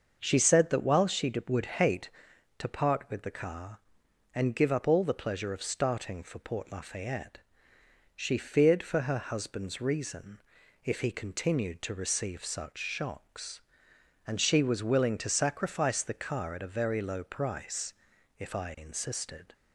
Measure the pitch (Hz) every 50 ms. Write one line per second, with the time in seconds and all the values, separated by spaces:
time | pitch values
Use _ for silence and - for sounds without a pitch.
0 | _ _ _ _ - - - 131 - - 170 165 165 165 - 131 123 131 143 165
1 | 196 185 - - - 135 113 120 - - 127 120 107 - - - 185 139 92 92
2 | - - - - - - - _ _ _ _ _ - - - - 143 143 139 -
3 | - _ 113 98 - 101 - - - 92 82 85 90 98 110 - _ _ _ _
4 | _ _ _ _ _ _ _ 127 127 127 113 - 151 139 139 123 - 151 160 180
5 | 196 151 123 - - 113 98 92 107 101 98 92 - - - _ 139 131 123 110
6 | - - 95 87 85 - - - _ - 120 107 - - 98 92 - - - 98
7 | 92 117 135 107 76 - - - _ _ _ _ _ _ - _ _ _ _ _
8 | _ _ _ - - - 135 113 - - - 147 147 156 170 180 - - - 160
9 | 127 135 139 120 - - 120 107 98 - - 104 98 92 - - 120 131 147 156
10 | 131 - - 85 - 101 101 - _ _ _ - - _ _ _ _ 127 117 -
11 | - 120 - - - 98 90 - - 165 165 139 104 90 82 - - - 104 92
12 | 92 - - - 113 98 87 82 - - - - 78 - _ - - - - -
13 | 156 127 78 - _ _ _ - - - - - _ _ _ _ _ _ - _
14 | _ _ _ _ _ - 110 101 - - - 151 143 123 120 95 107 110 131 135
15 | 127 120 110 95 - 110 - - 143 117 - - - - - - 156 135 120 -
16 | - - - _ - - 147 131 90 82 82 90 95 92 95 117 117 113 113 110
17 | 101 95 95 92 87 _ - - 139 131 - 80 - - - - - - _ _
18 | _ _ _ _ _ _ _ _ 98 - - 101 90 87 80 - 78 78 78 -
19 | - - - - - - 82 80 90 - - _ _ _